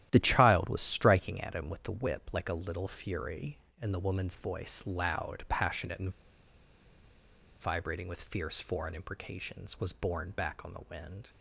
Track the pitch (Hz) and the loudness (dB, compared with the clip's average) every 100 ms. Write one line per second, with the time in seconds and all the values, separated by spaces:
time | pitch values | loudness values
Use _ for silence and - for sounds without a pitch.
0 | - 123 - - 123 90 - - - - | 6 6 6 8 8 8 2 2 4 6
1 | 117 92 - 95 - 87 78 - - 101 | 6 6 2 -8 -6 -6 -6 -8 -8 -4
2 | 123 - - - - 85 92 87 95 - | -4 -4 -4 -4 -2 -4 -4 -6 -6 -8
3 | - 85 64 82 147 147 _ _ 113 92 | -6 -4 -4 -6 -8 -10 _ _ -4 0
4 | 95 95 92 - 104 87 - - 98 90 | 0 0 -2 -4 -4 -6 0 0 2 0
5 | 87 80 - - - - 90 - - 85 | 0 0 -4 -8 -4 2 2 0 -6 -4
6 | 95 - - - - - - - - - | -4 -6 -18 -20 -20 -20 -20 -20 -20 -20
7 | - - - - - - - 85 85 82 | -20 -20 -20 -20 -20 -8 -4 -2 -4 -6
8 | 90 85 - 98 78 - - 85 80 82 | -6 -8 -6 -6 2 2 2 -4 -4 -8
9 | - - - 95 - - 90 - 92 - | -10 -10 -10 -10 -10 -10 -10 -4 -4 -2
10 | 95 85 85 98 80 - 82 90 - 85 | -2 -2 -4 -4 -4 -4 -12 -12 -12 -12
11 | 80 95 - - | -10 -12 -14 -20